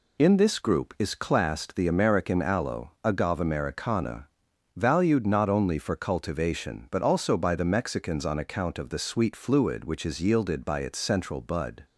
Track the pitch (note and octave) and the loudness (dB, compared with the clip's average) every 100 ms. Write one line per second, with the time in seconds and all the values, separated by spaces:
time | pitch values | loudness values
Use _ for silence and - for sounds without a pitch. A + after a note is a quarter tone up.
0 | _ - D#3 G3 G#3+ - A#2 D#2+ B1+ - | _ 4 6 8 4 2 2 2 0 -4
1 | G#2 - - C3 E2 D#2 - - F2 F2 | -4 -4 0 2 2 -2 -6 -2 0 4
2 | G#2+ G2+ - F2+ D2+ F#2+ C#2+ A#1 - _ | 4 2 2 0 2 0 -2 -6 -10 _
3 | A2+ G2 F2 E2 E2+ D2+ C#2+ - - G#2 | -2 0 0 0 0 0 -4 -6 -4 -2
4 | C2+ A#1 C#2+ _ _ _ _ - A#2+ E3 | -4 -8 -14 _ _ _ _ 0 2 4
5 | F3+ C#3+ G#2 G#2 G#2 G#2 F#2+ D#2 - E2+ | 4 2 2 2 2 2 2 0 -2 -4
6 | - F2 - D2+ E2+ D#2+ - G#1+ - F#2+ | -2 -4 -2 -2 -2 -2 -8 -12 -6 -2
7 | C#3 F3+ - G#2 F2 E2+ F2 G#2 - F#2+ | 0 0 0 0 0 0 2 0 -2 -6
8 | - D2+ D#2+ D2+ C#2+ - F2 D#2+ C2 D2+ | -4 -4 -2 -4 -4 -4 -4 -6 -8 -6
9 | - A#2+ A2+ - - C#3+ G2+ A1+ B1 D#2+ | -4 0 0 -2 0 2 2 -2 -6 -4
10 | E2+ D2+ F#2 A2+ F#2 D2 - D2 C2+ - | -4 -2 2 2 0 -4 -4 -4 -4 -6
11 | - G2+ - C#2+ A#1 F2 B1+ A1+ C#2 | -2 -2 -2 -10 -4 -4 -4 -10 -20